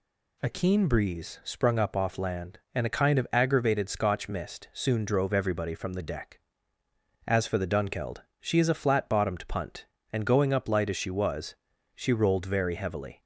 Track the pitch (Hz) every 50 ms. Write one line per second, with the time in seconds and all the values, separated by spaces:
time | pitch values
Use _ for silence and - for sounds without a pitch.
0 | _ _ _ _ _ _ _ _ - 123 - - - 180 202 208 202 147 123 110
1 | 104 95 87 82 82 - - - _ - - - - 120 117 113 107 98 - 98
2 | 95 92 - - 95 92 90 87 87 92 - - _ _ _ 127 117 113 - -
3 | 143 143 147 139 120 - - 120 127 131 139 127 120 117 107 104 98 95 - -
4 | 113 104 104 - - - 104 90 87 - - - - - _ - - 135 123 113
5 | 107 95 104 95 95 95 101 98 92 98 87 85 82 82 82 - - 92 92 92
6 | 80 78 82 73 - _ - _ _ _ _ _ _ _ _ _ _ _ _ _
7 | _ _ _ _ _ - 117 113 110 - - 101 95 87 101 104 101 95 - 95
8 | 71 62 62 - - _ _ _ - - - 165 165 165 156 - - 143 135 135
9 | - _ 113 104 104 101 92 87 - - - 92 78 - _ - - _ _ _
10 | _ _ - 110 104 113 123 139 147 135 135 131 - - 107 107 104 101 95 -
11 | - 95 92 98 104 87 76 76 - - - _ _ _ _ _ _ _ _ -
12 | - 131 123 110 110 98 95 92 92 95 98 98 92 90 85 87 101 87 80 76
13 | 67 64 - _ _